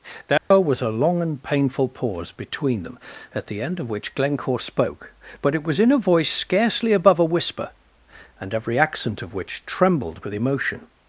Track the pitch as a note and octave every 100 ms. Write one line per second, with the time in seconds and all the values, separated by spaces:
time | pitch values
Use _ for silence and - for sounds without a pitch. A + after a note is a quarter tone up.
0 | - - - C#3+ _ G3 E3+ B2+ A#2+ A2
1 | D3+ F3 E3 C#3 - C#3+ C#3 - C3 -
2 | B2 F2 F2 - G2+ - C#3+ A2+ E2 -
3 | - - - A2 - G#2 C3+ F3+ A#2+ G#2+
4 | - - C#3 C#3+ - B2 - - A2 D2
5 | - _ - - C#3+ D3+ D#3 D3+ A#3 C#4
6 | F#3 E3+ D#3 - - F#3 A3+ - A#3 G3+
7 | F#3+ E3+ E3 E3+ - - - _ _ _
8 | _ - - _ G2 A2 A#2 A#2+ D#3 -
9 | B2 G#2 F#2 F#2+ - - - - F#3 E3
10 | E2+ E2 - G2+ B2 C#3 - C#2+ - _